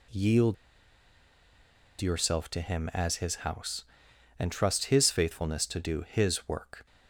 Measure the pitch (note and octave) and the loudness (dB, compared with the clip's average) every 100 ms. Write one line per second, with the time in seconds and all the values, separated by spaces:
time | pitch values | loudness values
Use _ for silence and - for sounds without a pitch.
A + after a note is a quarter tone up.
0 | _ G2 G#2 A#2 A#2 G2+ _ _ _ _ | _ 0 4 6 4 0 _ _ _ _
1 | _ _ _ _ _ _ _ _ _ - | _ _ _ _ _ _ _ _ _ -4
2 | F#2 E2 - E2 - F2 E2+ E2+ D#2+ F#2 | -2 0 0 0 -2 -8 -4 -2 -2 -2
3 | E2+ - E2+ - D#2+ - - - - _ | -2 -2 -4 -4 -6 -6 -8 -10 -12 _
4 | - _ _ - A2 - G2+ - - C3+ | -20 _ _ -6 -4 0 0 0 2 4
5 | C3+ - E2 - E2 D#2 - F2 E2+ D#2 | 4 2 0 0 -4 -2 -4 -4 -4 -4
6 | - - G2+ - - D#2+ - - - _ | -2 0 2 0 -6 -8 -8 -20 -20 _